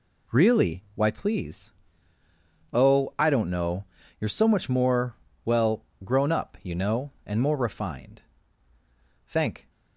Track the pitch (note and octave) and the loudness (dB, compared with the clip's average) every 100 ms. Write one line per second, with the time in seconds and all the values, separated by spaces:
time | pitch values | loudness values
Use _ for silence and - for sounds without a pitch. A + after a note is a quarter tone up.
0 | _ _ _ A#2+ G3+ A#3+ F#2+ E2 - - | _ _ _ 4 4 4 2 -2 -12 -2
1 | G#2+ - G3+ A3 D2+ - - _ _ _ | -2 0 -4 -4 -6 -12 -18 _ _ _
2 | _ _ _ _ _ _ _ A#2+ C3+ C#3 | _ _ _ _ _ _ _ 2 4 4
3 | C3+ - D#3 C3+ F2+ F2+ E2+ F#2 - _ | 0 0 2 2 0 -2 -2 -4 -8 _
4 | - _ G#2+ - A3+ G#3 - B2+ B2+ B2 | -20 _ -6 0 2 2 0 0 2 0
5 | B2 - _ _ - A#2 A2+ A2 _ _ | -2 -10 _ _ -2 0 2 -2 _ _
6 | G2 C3 C#3+ E3 - - F2+ E2+ G2 A#2 | -2 0 2 -2 -4 -12 -6 -2 -2 -2
7 | C#3+ _ - G#2 C#3 C#3+ A#2+ - G2 C#2 | -4 _ -4 -2 0 0 -4 -4 -8 -8
8 | - A2 _ _ _ _ _ _ _ _ | -16 -20 _ _ _ _ _ _ _ _
9 | _ _ _ D#3+ C#3+ - _ _ _ | _ _ _ -2 -2 -6 _ _ _